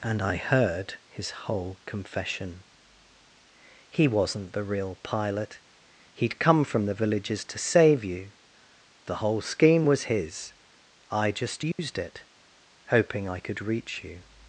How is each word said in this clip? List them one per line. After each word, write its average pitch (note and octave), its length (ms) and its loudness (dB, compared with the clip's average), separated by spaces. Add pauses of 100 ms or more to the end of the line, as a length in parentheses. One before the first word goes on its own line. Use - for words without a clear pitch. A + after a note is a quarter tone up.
And A2 180 0
I G2 140 0
heard G2 600 0 (140)
his - 220 -10
whole F#2+ 540 -6
confession. F#2+ 760 -8 (1200)
He D#3+ 200 2
wasn't G2+ 460 0
the G#2 100 -4
real G2 400 -4
pilot. G#2+ 560 -4 (540)
He'd - 260 -2
come D#3+ 240 6
from A2 220 2
the G2+ 100 0
villages G#2+ 500 -2
to - 140 -12
save D#3 440 6
you. F#2+ 260 -8 (760)
The F2+ 100 -4
whole G#2+ 260 -2
scheme D#3+ 460 6
was C#3+ 180 4
his. F2+ 520 -4 (560)
I G#2+ 220 0
just - 340 -6
used D#3 340 -6
it, - 280 -8 (640)
hoping G#2 400 2
I F#2 100 -6
could G#2 220 -8
reach A2+ 420 -6
you." F2 200 -16 (260)